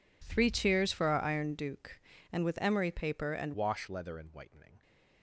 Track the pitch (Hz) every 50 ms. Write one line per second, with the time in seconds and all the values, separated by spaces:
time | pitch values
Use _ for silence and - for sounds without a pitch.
0 | _ _ _ _ - - - 220 233 233 233 - - 202 190 185 196 190 - -
1 | 175 156 - - - 151 151 151 151 151 147 - 151 139 135 - - - - -
2 | _ - - - - _ - 170 170 170 170 - - 202 214 202 185 170 - -
3 | - 156 147 - 151 147 156 - - 151 139 104 104 104 107 - - - 95 92
4 | 85 87 82 80 80 80 80 73 69 - - 71 - - - - _ _ _ _
5 | _ _ _ _